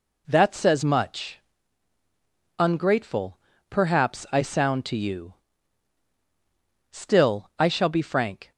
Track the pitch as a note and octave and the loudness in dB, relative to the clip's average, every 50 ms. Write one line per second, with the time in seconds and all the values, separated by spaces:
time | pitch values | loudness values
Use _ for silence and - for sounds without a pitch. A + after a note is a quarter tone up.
0 | _ _ _ _ _ - C#3 D#3 G3 G3+ - - - F#3 D#3 C3+ D3 D3 C#3+ C3 | _ _ _ _ _ 0 4 4 4 4 2 0 2 2 2 2 0 0 0 0
1 | G#2 - - - - - - _ _ _ _ _ _ _ _ _ _ _ _ _ | -2 -4 -8 -14 -14 -14 -16 _ _ _ _ _ _ _ _ _ _ _ _ _
2 | _ _ _ _ _ _ _ _ _ _ _ - E3+ E3+ E3+ D#3+ F3 F#3+ G#3 A3+ | _ _ _ _ _ _ _ _ _ _ _ -2 0 0 0 0 2 0 0 0
3 | A3+ - - G#2+ F#2+ F#2+ - _ _ _ _ _ _ _ - G3+ F#3+ D#3+ F3 D#3 | -2 -4 -6 -6 -6 -6 -12 _ _ _ _ _ _ _ -2 0 0 2 2 2
4 | C3 A#2 - - - - - C#3+ C3+ - - D#3+ C#3 C3+ C3+ C3 B2 - B2+ A2 | 2 0 -2 -10 -10 -2 -2 -2 -2 0 -2 -2 0 0 -2 -4 -6 -6 -6 -4
5 | G#2 G2+ F#2+ F2+ E2+ F2 F#2 _ _ _ _ _ _ _ _ _ _ _ _ _ | -4 -4 -6 -8 -12 -16 -20 _ _ _ _ _ _ _ _ _ _ _ _ _
6 | _ _ _ _ _ _ _ _ _ _ _ _ _ _ _ _ _ _ - - | _ _ _ _ _ _ _ _ _ _ _ _ _ _ _ _ _ _ -20 -20
7 | - - G#3+ F#3 D3+ A#2 G#2 G#2 - _ _ - D#3 F3 - - F#3+ E3 D#3 E3 | -4 2 4 4 4 4 2 -4 -8 _ _ 0 0 0 0 0 -2 -2 -2 -4
8 | D3+ - - C3+ A#2+ G#2 F#2+ _ - _ _ | -4 -2 -2 -2 -2 -2 -8 _ -20 _ _